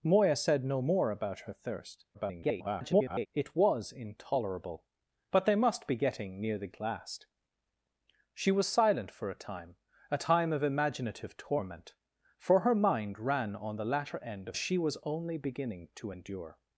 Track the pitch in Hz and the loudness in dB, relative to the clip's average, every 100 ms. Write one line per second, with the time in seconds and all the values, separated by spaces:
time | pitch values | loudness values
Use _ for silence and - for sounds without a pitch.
0 | 156 196 190 139 - 143 131 135 131 185 | 6 6 6 4 2 2 2 0 2 2
1 | 127 101 104 95 - - - 98 - - | 2 0 -4 -4 -10 -8 -6 -6 -8 -20
2 | _ - 101 87 135 101 101 98 - 185 | _ -6 -6 -2 -2 -2 -2 -4 4 4
3 | 131 98 107 - - 160 202 131 104 131 | 4 -4 -2 -4 -2 2 2 2 -4 -10
4 | 110 101 - 131 104 92 87 80 _ _ | -10 -12 -4 -2 -2 -4 -6 -10 _ _
5 | _ _ _ 190 190 208 240 - - 117 | _ _ _ 2 4 4 2 0 -4 0
6 | 131 - 101 95 110 107 95 - 107 98 | 0 0 -8 -4 -2 -2 -4 -4 -4 -4
7 | - - - _ _ _ _ _ _ _ | -10 -16 -16 _ _ _ _ _ _ _
8 | _ _ _ - 196 196 190 - 220 156 | _ _ _ -2 2 2 2 4 4 4
9 | 92 - 104 90 - 92 85 87 _ _ | -2 -6 -6 -6 -8 -10 -10 -20 _ _
10 | _ 143 - 170 165 151 143 139 147 131 | _ -4 2 2 4 0 0 0 -2 -2
11 | 120 - 104 - - 139 95 82 - _ | -6 -6 -12 -12 -4 -4 -2 -12 -16 _
12 | _ _ _ _ - 185 214 220 202 127 | _ _ _ _ 4 4 6 4 4 2
13 | 104 101 117 139 107 104 107 107 110 143 | -2 -4 -2 0 -2 -4 -6 -4 -2 -2
14 | 143 - 123 101 92 - - 185 160 - | -2 -8 -8 -8 -8 -8 -2 0 0 -2
15 | 151 160 170 165 139 127 131 90 85 - | -4 -4 -4 -4 -4 -4 -6 -6 -10 -10
16 | 107 90 90 98 80 - _ | -8 -8 -8 -8 -8 -12 _